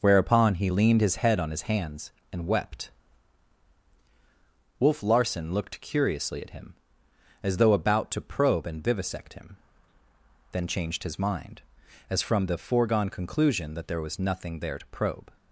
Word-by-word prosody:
Whereupon 100 +2 +6
he 95 +1 -1
leaned 110 +4 +5
his 100 -4 +3
head 115 -3 +3
on 80 - -3
his 80 - -3
hands 90 -10 -4 0.2
and 85 -2 -6
wept. 110 0 -2 1.9
Wolf 150 +3 +3
Larsen 105 -7 +2
looked 100 0 -4
curiously 145 - -1
at - - -13
him, - - -15 0.7
as 95 -2 0
though 110 0 +7
about 105 +1 +2
to - - -1
probe - - +1
and 80 -2 -7
vivisect 105 -7 -2
him, - - -18 1.0
then 90 -1 -2
changed 85 -3 -3
his - - -6
mind, 100 -3 -4 0.5
as - - +2
from 105 -4 +1
the 90 -2 -2
foregone 115 -1 +1
conclusion 90 - 0
that 85 +1 -9
there 85 -1 -3
was 80 +3 -6
nothing 90 -4 -4
there - - -5
to - - -17
probe. - - -5
100 Hz, 155 wpm, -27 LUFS, 85-110 Hz, 1.9 s, though